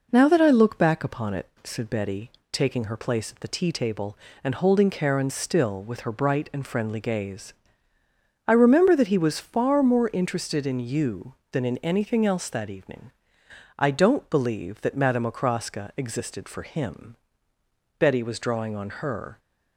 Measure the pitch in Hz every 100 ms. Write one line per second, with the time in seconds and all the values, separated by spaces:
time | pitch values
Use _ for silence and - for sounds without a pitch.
0 | _ 240 285 339 311 240 220 - 165 160
1 | - - 107 95 - _ - - 113 113
2 | 101 98 117 _ _ - 135 127 107 113
3 | - 117 - - 110 - 175 - 120 107
4 | 101 - - - 135 127 185 196 196 -
5 | 147 139 135 - - 175 117 98 104 120
6 | 120 110 139 143 151 143 131 123 110 110
7 | 117 110 98 95 - _ _ _ _ _
8 | _ _ _ _ - 233 240 294 381 311
9 | 196 196 160 - - - 254 285 262 247
10 | 233 185 180 175 - 156 139 127 120 143
11 | 139 92 123 _ _ 139 123 123 165 190
12 | 208 226 214 180 - 117 107 95 - -
13 | - _ _ _ _ - - - 143 135
14 | 190 285 - 147 123 104 87 104 131 139
15 | 135 120 117 - 131 117 - 110 101 -
16 | 123 117 - - 82 - - 165 131 -
17 | 117 - _ _ _ _ _ _ _ _
18 | 156 127 113 110 123 117 110 104 101 -
19 | 151 104 - - _ _ _